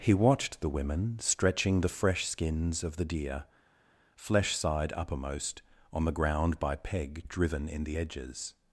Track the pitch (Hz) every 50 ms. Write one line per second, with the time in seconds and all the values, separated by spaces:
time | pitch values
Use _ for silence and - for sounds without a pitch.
0 | - 113 101 95 107 127 139 - - - - - - 76 71 71 67 71 73 82
1 | 101 117 117 110 - - - - 95 92 92 - - 101 98 92 87 87 - -
2 | - 95 87 - - - - - 82 80 80 80 82 85 82 - - 82 76 -
3 | 87 80 85 78 71 69 67 69 - _ _ _ _ _ _ _ _ _ _ _
4 | _ _ _ - - - 107 104 98 - - - - 82 78 76 78 78 - -
5 | 80 - 82 69 67 69 71 73 - - - - _ _ - _ _ _ - 80
6 | 80 82 78 80 78 76 76 76 80 85 76 - 76 71 71 - - - - 87
7 | 76 69 76 80 - - - 92 87 78 80 71 73 80 73 76 76 76 76 82
8 | 85 80 - 71 64 65 62 - - - - _ _ _